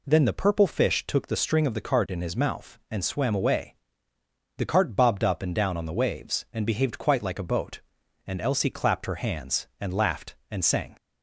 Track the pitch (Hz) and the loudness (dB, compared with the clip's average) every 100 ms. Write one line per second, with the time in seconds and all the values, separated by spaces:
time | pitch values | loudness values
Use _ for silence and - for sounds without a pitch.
0 | - 160 123 - 202 202 196 - 104 - | 4 4 4 4 2 4 2 4 2 2
1 | - 139 - - - 160 151 110 - 127 | 0 -2 0 -4 0 2 2 -2 0 0
2 | 98 87 85 98 139 - - - _ 107 | 2 -2 -2 -2 -2 -4 -12 -20 _ -4
3 | - - 127 101 113 113 - _ _ _ | -4 -2 0 2 2 0 -4 _ _ _
4 | _ _ _ _ _ - 123 175 170 101 | _ _ _ _ _ -8 0 2 2 2
5 | 123 101 104 90 92 87 98 85 80 90 | 2 4 0 0 -2 0 0 -2 -4 -2
6 | 123 78 58 - - 110 104 104 131 - | -2 -2 -6 -8 -6 -4 -2 0 -2 0
7 | - 135 104 90 87 117 82 - _ _ | 0 0 0 -6 -2 -2 -4 -12 _ _
8 | _ _ - 92 110 139 135 - 120 95 | _ _ -8 -4 -2 0 -2 0 0 0
9 | - 87 110 80 67 - - _ 98 95 | -2 -4 -2 -4 -4 -6 -6 _ -4 0
10 | 101 78 - - _ 101 90 110 - - | 0 -2 -10 -20 _ -4 0 -2 -4 -16
11 | _ _ | _ _